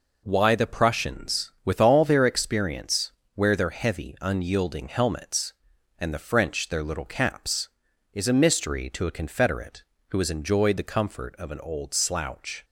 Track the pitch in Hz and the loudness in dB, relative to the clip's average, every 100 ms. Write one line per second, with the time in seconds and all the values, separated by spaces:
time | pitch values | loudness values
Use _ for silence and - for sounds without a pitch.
0 | _ _ 104 95 110 110 117 - 117 - | _ _ -2 4 4 4 0 4 2 2
1 | 73 64 - - - _ - 92 117 143 | -6 -8 -6 -6 -6 _ -4 4 6 8
2 | 156 143 127 - - 107 95 65 - - | 6 4 4 2 -2 -2 -2 -4 -4 -4
3 | - _ _ - 101 101 87 - 120 90 | -4 _ _ 0 2 4 0 0 -2 -2
4 | - - 95 98 87 98 90 78 65 - | -10 -6 -4 -2 0 0 0 -4 -6 0
5 | 120 82 - - - _ _ _ _ _ | 0 -2 -4 -6 -6 _ _ _ _ _
6 | 85 76 - 117 90 - - 82 76 80 | -6 -6 0 2 2 -2 -4 -4 -4 -6
7 | 67 - 127 - - - - _ _ _ | -8 -2 -4 -2 -6 -6 -6 _ _ _
8 | _ 101 107 127 165 165 - 69 64 - | _ -6 0 4 4 2 -2 -6 -6 -4
9 | 85 - - - 123 65 53 - _ _ | -4 -4 -8 0 0 0 -10 -18 _ _
10 | _ 95 87 78 76 101 104 92 85 113 | _ -2 -2 -4 0 2 2 0 -2 -2
11 | 104 - 62 - 80 73 82 76 69 - | -2 -6 -14 -12 -12 -10 -8 -8 -4 -4
12 | - 87 135 - - - _ | -2 -2 -4 -8 -12 -14 _